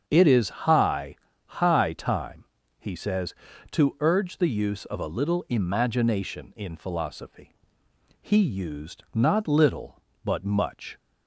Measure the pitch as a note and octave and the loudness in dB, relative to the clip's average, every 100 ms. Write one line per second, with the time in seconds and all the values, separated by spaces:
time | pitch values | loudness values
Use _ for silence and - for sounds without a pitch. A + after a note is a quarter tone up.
0 | _ D#3 F3+ B2+ A2 - - D#3 F#2+ C#2+ | _ 4 6 6 2 -4 2 4 4 0
1 | C#3+ - _ _ _ - F3 D3 F2+ D#2+ | -6 -16 _ _ _ -2 2 2 0 -2
2 | - F#2+ B1 D2 - _ _ _ G#2 F2+ | -2 -2 -4 -14 -20 _ _ _ -10 -6
3 | G#2 F#2 F2 - - - - - C#3+ - | -4 -4 -4 -10 -20 -20 -8 0 0 2
4 | D#3 F#3 F#3 - F3 G#2+ G#2 G2+ - F#2+ | 0 0 -2 -2 -2 0 -2 -4 -8 -6
5 | D#2+ F2 D3+ F3 - A#2+ F2 G2+ B2 A#2 | -6 -4 -2 -2 -2 -2 0 0 0 0
6 | A#2 G#2 F#2+ - - - G2 E2+ F#2+ E2+ | 0 0 -4 -10 -14 -10 -10 -8 -6 -4
7 | D#2 - - - D2+ _ _ _ _ _ | -6 -8 -16 -18 -20 _ _ _ _ _
8 | _ _ - G#3+ F3+ F#2+ F2 D2 D#2 - | _ _ 0 2 2 -2 -6 -6 -10 -14
9 | _ A2+ C3 G#3 G#3 D3 D3 F2+ - _ | _ 0 2 2 0 4 4 2 -10 _
10 | _ _ G#2 E2+ G2 G2+ D#2 - - - | _ _ -4 -2 0 0 -2 -6 -18 -18
11 | _ _ | _ _